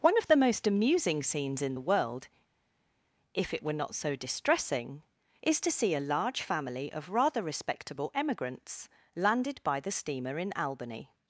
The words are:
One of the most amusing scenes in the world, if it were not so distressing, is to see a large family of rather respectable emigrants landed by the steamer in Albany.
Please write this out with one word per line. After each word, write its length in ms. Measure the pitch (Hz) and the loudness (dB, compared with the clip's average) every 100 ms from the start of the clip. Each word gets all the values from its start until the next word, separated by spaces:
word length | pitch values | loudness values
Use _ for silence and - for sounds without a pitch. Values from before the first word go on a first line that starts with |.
One 160 | 330 453 | 6 6
of 80 | |
the 100 | - | 6
most 300 | 302 262 220 | 6 6 4
amusing 560 | 208 202 233 339 196 151 | 2 4 4 4 2 0
scenes 400 | 135 151 139 135 | -2 -2 -2 -2
in 140 | 139 | -2
the 80 | 131 | -2
world, 480 | 131 196 117 123 - _ _ _ _ _ _ _ _ _ _ | 2 2 2 -4 -10 _ _ _ _ _ _ _ _ _ _
if 180 | - 185 | -4 -2
it 80 | - | -4
were 120 | 151 | -2
not 200 | 151 143 | -2 -4
so 220 | - 151 | -4 -4
distressing, 880 | 135 131 - - 330 - 135 120 143 _ _ _ _ | -4 -6 -4 0 0 0 -4 -4 -14 _ _ _ _
is 160 | - 311 | 0 0
to 120 | 339 | 0
see 240 | - 214 | 0 2
a 60 | 147 | 2
large 420 | 143 147 214 - | 2 0 0 -4
family 500 | - 165 135 123 143 | -2 -2 -2 -6 -6
of 160 | 156 147 | -8 -2
rather 340 | 214 285 254 | 2 2 2
respectable 720 | 170 - - - - 135 143 | -4 -4 -4 -6 -8 -6 -4
emigrants 760 | - 302 226 127 127 - - - _ _ - | -2 -2 -2 -4 -6 -12 -16 -16 _ _ 0
landed 440 | 196 240 254 277 | 2 2 -2 -2
by 160 | - 143 | 0 0
the 100 | 190 | -2
steamer 480 | - - 135 127 147 | -6 -4 -4 -4 -4
in 140 | 190 | -4
Albany. 580 | - 147 135 120 113 135 _ | -2 -4 -4 -8 -8 -12 _